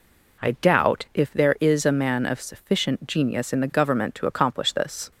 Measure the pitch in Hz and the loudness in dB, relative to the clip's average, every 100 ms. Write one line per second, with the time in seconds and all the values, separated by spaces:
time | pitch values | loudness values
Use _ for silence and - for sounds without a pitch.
0 | _ _ _ _ 117 123 180 143 73 - | _ _ _ _ -4 2 4 4 2 -2
1 | - - 143 - 143 - 156 151 147 139 | -6 -2 -2 2 2 4 2 2 2 2
2 | 135 123 127 131 - - _ 196 - 135 | 0 0 -2 -4 -8 -16 _ -2 0 -4
3 | - 160 127 117 - 131 135 151 143 123 | -4 -2 0 -2 -4 -2 0 0 2 0
4 | - - - - 131 - - - - - | -2 -4 -6 0 0 0 -4 -4 -6 -8
5 | - _ | -14 _